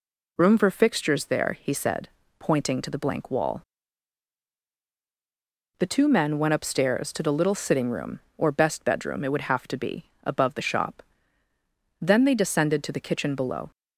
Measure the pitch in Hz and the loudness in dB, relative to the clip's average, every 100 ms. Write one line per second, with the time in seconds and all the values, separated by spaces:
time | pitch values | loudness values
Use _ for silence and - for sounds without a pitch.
0 | _ _ _ - 180 220 196 - 226 - | _ _ _ 2 4 6 4 4 2 2
1 | - 143 - 127 - - - 139 113 - | -2 -2 0 -2 -2 -4 -4 -2 -2 -4
2 | - _ _ _ - 151 - 131 139 143 | -8 _ _ _ 0 0 0 -4 -4 -4
3 | 143 - - 123 69 53 _ _ _ _ | -4 -4 -4 -2 -2 -4 _ _ _ _
4 | _ _ _ _ _ _ _ _ _ _ | _ _ _ _ _ _ _ _ _ _
5 | _ _ _ _ _ _ _ _ 180 - | _ _ _ _ _ _ _ _ -2 2
6 | 294 220 151 151 156 151 - - 135 123 | 4 4 2 2 2 0 0 0 0 0
7 | 147 - 156 147 180 202 - 139 123 104 | -4 -4 -2 0 0 0 0 0 0 -4
8 | 60 - _ - 156 143 156 - - 87 | -6 -12 _ -2 -2 2 0 0 -2 -2
9 | - 65 135 143 - 127 - 139 113 - | -4 -6 -4 -4 -2 -2 -2 -6 -6 -8
10 | - _ - 143 131 - - 104 90 - | -14 _ -6 0 0 0 -4 -2 -4 -8
11 | _ _ _ _ _ _ _ _ _ _ | _ _ _ _ _ _ _ _ _ _
12 | 170 214 269 247 185 - 151 151 - 143 | 2 4 4 2 0 2 2 0 -2 -8
13 | - 165 147 135 127 69 - _ _ | -6 -4 -2 -4 -4 -4 -8 _ _